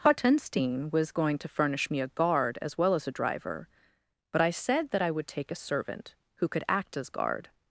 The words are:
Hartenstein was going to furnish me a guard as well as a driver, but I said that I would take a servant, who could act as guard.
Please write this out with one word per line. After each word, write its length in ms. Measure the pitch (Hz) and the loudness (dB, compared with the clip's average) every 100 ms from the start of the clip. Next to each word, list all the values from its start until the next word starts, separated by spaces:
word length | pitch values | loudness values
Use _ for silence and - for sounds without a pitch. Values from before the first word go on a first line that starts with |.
Hartenstein 840 | 302 294 247 294 - 190 131 127 151 | 6 6 4 4 2 0 0 0 0
was 220 | 160 160 | 0 0
going 260 | - 156 147 | 0 0 0
to 100 | 151 | -4
furnish 440 | - 147 135 - | 0 0 0 -2
me 100 | 143 | -2
a 60 | 131 | -4
guard 500 | - 170 156 123 117 | 2 2 4 2 -2
as 160 | 147 | -6
well 200 | - 185 | 0 2
as 120 | 170 - | 2 -2
a 40 | |
driver, 580 | 131 123 - - 80 - _ _ _ _ _ _ | -4 -4 -2 -6 -8 -10 _ _ _ _ _ _
but 100 | 165 | 2
I 80 | 165 | 2
said 400 | 170 - 277 302 | 0 0 0 0
that 120 | 196 | 0
I 100 | 175 | 0
would 160 | 156 156 | -2 -4
take 240 | - 143 | -8 -6
a 40 | |
servant, 600 | 175 - 143 - - - _ _ _ | -10 -4 -4 -4 -8 -12 _ _ _
who 100 | 165 | -2
could 160 | 165 - | -2 -2
act 300 | 196 - - | -2 -2 -8
as 100 | 123 | -8
guard. 440 | - 57 57 - _ _ | -2 -2 -2 -8 _ _